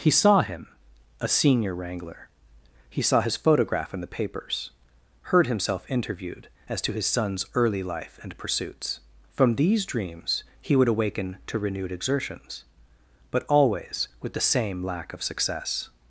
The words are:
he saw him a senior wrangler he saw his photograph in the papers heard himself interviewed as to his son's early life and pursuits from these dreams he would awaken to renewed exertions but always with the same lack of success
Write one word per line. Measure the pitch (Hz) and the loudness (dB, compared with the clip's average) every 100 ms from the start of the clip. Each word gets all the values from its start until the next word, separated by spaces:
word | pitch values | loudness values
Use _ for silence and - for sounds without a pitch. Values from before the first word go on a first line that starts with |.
he | 160 | 4
saw | - 208 202 | 4 6 4
him | 107 85 - _ - - _ _ | 2 -6 -12 _ -20 -20 _ _
a | 117 | -2
senior | - 147 123 101 | 2 4 4 2
wrangler | 90 87 87 82 - - _ _ - _ - _ | -2 -6 -8 -10 -14 -20 _ _ -20 _ -20 _
he | - | -4
saw | - 127 | 2 2
his | 110 - | 2 0
photograph | 160 147 107 85 80 | 4 4 4 0 -4
in | 92 | -8
the | 87 - | -8 -4
papers | 104 - - - - _ _ _ _ _ | -4 -6 -6 -8 -8 _ _ _ _ _
heard | - 180 | 2 4
himself | 127 110 - 95 - | 4 0 0 -2 -2
interviewed | 127 113 92 90 - - _ - | -4 -2 -6 -8 -10 -16 _ -8
as | 110 | -6
to | - | -4
his | 107 | -2
son's | - 123 104 98 - | -2 0 0 -2 -4
early | 123 117 101 | 2 2 0
life | 92 85 - - | -4 -6 -8 -12
and | 98 | -14
pursuits | - - - 87 - - - - - _ | -10 -6 -4 -4 -8 -10 -10 -14 -20 _
from | - 127 117 | 2 4 6
these | 165 220 | 4 2
dreams | 190 123 92 82 - - - - | 0 -4 -4 -8 -6 -6 -6 -20
he | - | 2
would | 139 120 | 4 4
awaken | 107 107 - 92 95 | 4 0 -2 -6 -8
to | - 110 | -6 -4
renewed | 101 98 92 | -2 -2 -4
exertions | 92 - 139 - - _ - - _ - _ _ _ _ | -4 -2 -2 -2 -12 _ -16 -16 _ -20 _ _ _ _
but | 123 - | -4 4
always | 147 135 92 - - - - | 4 6 2 -6 -8 -8 -6
with | 120 | -8
the | - | -2
same | - 131 110 90 | 0 0 0 -2
lack | 92 87 85 | -4 -6 -8
of | - | -10
success | - - - 82 - - - _ _ | -8 -4 -4 -4 -6 -8 -8 _ _